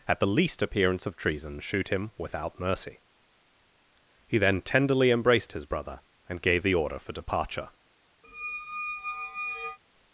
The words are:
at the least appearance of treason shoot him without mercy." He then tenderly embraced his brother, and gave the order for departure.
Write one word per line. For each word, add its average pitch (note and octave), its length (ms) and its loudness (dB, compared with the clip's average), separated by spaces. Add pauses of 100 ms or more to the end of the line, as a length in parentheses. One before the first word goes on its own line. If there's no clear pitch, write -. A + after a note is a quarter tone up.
at F2+ 140 2
the G2 80 4
least C#3+ 340 2
appearance F#2 440 2
of G2 100 -6
treason D2 440 -4
shoot G2 300 -2
him G2+ 280 -2
without D#2+ 420 -8
mercy." F#2 400 -2 (1300)
He - 100 2
then G2 240 4
tenderly C3+ 500 4
embraced A#2+ 420 4
his D#2 120 -8
brother, D2 360 -6 (280)
and F2+ 140 -6
gave F2 200 4
the F#2+ 120 4
order C#2+ 260 0
for - 140 -12
departure. - 560 -4 (2500)